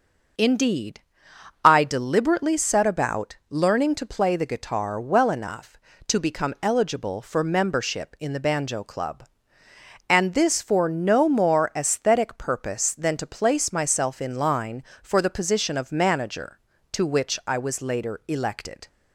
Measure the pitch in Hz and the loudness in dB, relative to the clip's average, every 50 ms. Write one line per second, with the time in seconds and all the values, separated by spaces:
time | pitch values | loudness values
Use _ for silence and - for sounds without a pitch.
0 | _ _ _ _ _ _ _ - 214 240 254 220 269 247 190 135 104 107 - - | _ _ _ _ _ _ _ 0 2 2 2 2 2 0 0 -2 -4 -8 -12 -16
1 | _ _ _ _ _ - - - - - _ _ - 156 156 151 151 143 147 127 | _ _ _ _ _ -20 -20 -20 -20 -20 _ _ 8 8 8 8 4 2 0 -2
2 | 123 127 147 214 226 294 339 339 285 311 320 302 - - - 208 214 220 180 - | -2 2 0 2 2 2 0 2 0 -2 0 0 -2 0 2 2 2 2 0 0
3 | 131 117 107 107 104 _ - _ _ _ 139 151 170 180 208 240 285 302 294 - | -2 -2 -2 -4 -6 _ -12 _ _ _ -2 0 2 2 4 2 2 0 0 -2
4 | 262 - - - 202 185 180 165 160 - 123 - - - 123 107 104 104 104 107 | -6 -10 -4 -2 0 0 2 0 -2 -4 -4 -8 -6 -6 -4 -4 -4 -4 -6 -6
5 | 120 131 175 233 262 233 165 120 110 87 101 117 - - _ _ _ _ - _ | -4 2 2 4 4 2 0 -4 -6 -8 -10 -12 -16 -20 _ _ _ _ -20 _
6 | - - - 202 156 156 - - 151 139 - _ - 208 233 247 214 165 156 123 | -6 -2 -2 0 0 -2 -2 -2 -4 -4 -4 _ -2 0 2 0 0 -2 -4 -6
7 | - 101 92 107 - - - 160 160 160 170 185 190 196 156 127 - - - 98 | -6 -6 -6 -6 -10 -4 -2 -2 0 2 0 0 0 2 0 -2 -4 -4 -6 -8
8 | - _ - _ 151 143 139 139 135 147 151 147 143 127 123 107 101 - - 98 | -10 _ -12 _ -8 -6 -6 -2 -2 0 0 0 -2 -4 -6 -8 -8 -10 -8 -6
9 | 87 80 76 - - _ _ _ _ _ _ _ _ - - - - - - - | -6 -6 -8 -12 -20 _ _ _ _ _ _ _ _ -20 -20 -20 -20 -20 -20 -20
10 | _ - 180 180 190 185 175 285 330 330 - - - - 214 185 170 165 160 165 | _ 2 4 4 4 2 2 2 2 2 0 -2 -2 2 2 2 2 2 0 0
11 | 175 190 208 254 302 320 285 226 185 165 160 156 156 - _ 151 147 - - - | 2 4 4 4 4 4 2 2 4 4 4 4 2 0 _ -4 -2 -2 -4 0
12 | - 214 226 240 226 - - - - - 127 - - 110 101 113 - - - - | 2 2 4 4 2 -4 -6 -10 -4 -4 -4 -2 -4 -8 -4 -2 -4 -4 -4 -2
13 | 160 165 156 143 165 - - - 214 233 285 294 - - - 170 151 143 - - | -2 -2 -2 -2 -8 -12 -6 0 0 2 2 2 -2 -2 -2 -2 -2 0 0 0
14 | 135 131 131 - 135 127 123 127 143 156 147 123 113 110 113 127 - - - - | -2 -4 -4 -6 -8 -6 -4 -2 0 0 0 0 -4 -6 -10 -12 -14 -16 -20 -20
15 | _ - - 190 175 185 _ - 185 170 214 208 - - 151 135 131 - 151 151 | _ 0 0 2 2 2 _ -4 -2 -2 -2 -2 -2 -4 -4 -6 -6 -4 -2 0
16 | 175 190 170 139 120 107 - - 69 - - _ _ _ _ _ _ _ - - | 2 2 2 0 -4 -8 -8 -12 -12 -14 -18 _ _ _ _ _ _ _ -4 -4
17 | 185 151 143 143 131 - - - _ - 131 123 127 139 131 - 131 127 123 123 | -2 0 0 0 0 0 -6 -8 _ -4 -4 -2 -2 -6 -6 -6 -6 -4 -4 -4
18 | 113 117 107 - _ - 156 139 127 110 101 - - - - _ - _ _ _ | -4 -6 -10 -10 _ -6 -4 -2 -2 -4 -6 -6 -14 -14 -16 _ -20 _ _ _
19 | _ _ | _ _